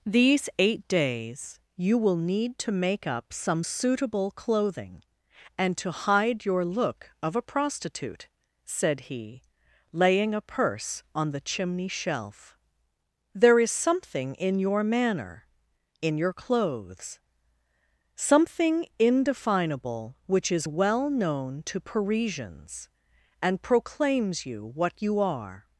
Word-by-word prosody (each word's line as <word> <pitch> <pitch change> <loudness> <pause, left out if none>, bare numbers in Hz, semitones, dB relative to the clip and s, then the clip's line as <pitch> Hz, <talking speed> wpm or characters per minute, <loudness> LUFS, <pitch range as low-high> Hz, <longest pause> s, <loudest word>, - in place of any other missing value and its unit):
These 250 +6 +5
eight 205 +2 +3
days 125 - -2 0.2
you 190 +6 +2
will 210 -6 +3
need 205 +9 -2
to 230 - -2
make 190 +1 -1
up 115 0 -5
some 170 -3 -2
suitable 235 - -1
clothing 195 - -2 0.5
and 185 -1 +1
to 185 - -4
hide 210 +5 +2
your 185 -2 +1
look 180 +8 -3
of 160 +5 -3
a 240 - +1
prostitute," 290 - -5 0.3
said 135 -4 -2
he, 120 0 -11 0.5
laying 185 +5 +4
a 210 - -1
purse 110 - -3
on 155 -1 -1
the 140 -1 -7
chimney 180 +3 -3
shelf. 115 - -6 0.8
"There 235 +4 +9
is 230 -2 +4
something 140 - -1
in 190 +2 0
your 200 +2 +1
manner, 215 - -1 0.5
in 155 -1 -1
your 180 +3 0
clothes 130 - -3 1.0
something 330 +2 +4
indefinable 180 - +1
which 190 -1 +1
is 170 -3 0
well 205 - +1
known 150 - -2
to 190 +1 -5
Parisians, 195 - -4 0.5
and 185 0 0
proclaims 240 - +1
you 110 -3 -10
what 175 +7 -2
you 210 0 0
are. 115 - -3
185 Hz, 120 wpm, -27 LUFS, 145-225 Hz, 1.0 s, There